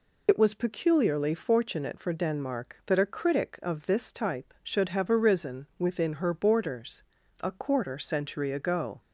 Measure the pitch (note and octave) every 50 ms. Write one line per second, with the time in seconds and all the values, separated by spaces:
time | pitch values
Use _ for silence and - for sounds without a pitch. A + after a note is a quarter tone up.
0 | _ _ _ _ _ - - - A3 G#3 - _ - A3 - - - E4+ E4 D#4
1 | B3+ F3 D3 D3 C#3+ D3+ D#3+ - - - A3+ A#3 A#3 - - D#3+ C#3+ C3 - -
2 | - F#3 E3 D#3+ F3+ D#3 D3+ D3 C#3 C3 B2+ A#2+ B2+ _ - _ _ - F#3+ F3+
3 | G3+ - - - - E4+ E4 A3+ - - - - - F3 E3 D3+ - - F#3 A#3
4 | - - - - A#3 F#3 C#3+ B2+ - _ _ _ _ - - G3+ F#3+ F#3 F3 G3
5 | F#3 F#3 A3+ A3+ A3 A3 G3 F3 - C3+ B2+ B2+ C#3+ _ _ _ F3+ F3 F3+ -
6 | E3 D#3+ D3+ C3+ F#3 F3 E3+ - - G#3 A3 A#3 G3 E3 B2+ A#2 A#2 - - -
7 | _ _ _ _ _ _ _ _ - F#3 F#3+ _ - - C#4 C4+ - - C3 C#3+
8 | - - E3+ D3 D3 - - D3 C#3+ C#3 C3+ D3 - F3 F3 F3 C#3 A2+ G2+ -
9 | _ _